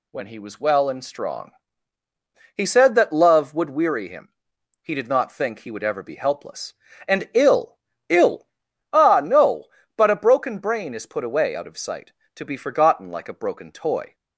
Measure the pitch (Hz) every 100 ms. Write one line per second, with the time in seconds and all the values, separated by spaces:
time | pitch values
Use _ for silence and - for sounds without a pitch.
0 | _ 139 101 113 101 - 143 143 139 131
1 | - - 92 62 - _ _ _ _ _
2 | _ _ _ _ _ - 196 247 262 214
3 | 185 156 170 160 139 151 156 135 165 127
4 | 92 87 - _ _ _ _ _ - 139
5 | 120 131 - - 131 110 120 107 107 98
6 | 82 78 135 143 - - - _ _ -
7 | - 196 156 233 277 123 - _ _ _
8 | _ 170 320 - _ _ _ _ _ 302
9 | 285 165 147 277 214 78 - _ _ -
10 | 208 208 214 262 - 202 202 226 165 113
11 | - 156 123 139 120 78 82 - - 82
12 | - _ _ - 139 139 143 127 156 -
13 | 92 85 - 90 104 92 85 - 160 107
14 | - _ _